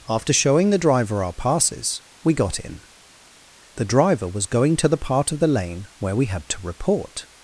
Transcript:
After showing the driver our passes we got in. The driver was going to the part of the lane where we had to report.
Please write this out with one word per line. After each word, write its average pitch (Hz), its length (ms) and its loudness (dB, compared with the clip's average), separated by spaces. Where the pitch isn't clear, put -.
After 113 240 0
showing 151 360 2
the 202 80 2
driver 123 460 2
our 90 100 -4
passes - 680 -2
we 165 100 4
got 127 260 0
in. - 220 -12
The 117 100 -4
driver 131 420 2
was 95 180 -4
going 139 320 2
to - 100 2
the 151 100 2
part 135 340 0
of 151 100 -4
the 165 80 4
lane 95 400 -2
where 98 160 -2
we 131 100 2
had 90 240 -8
to - 120 -6
report. - 680 -4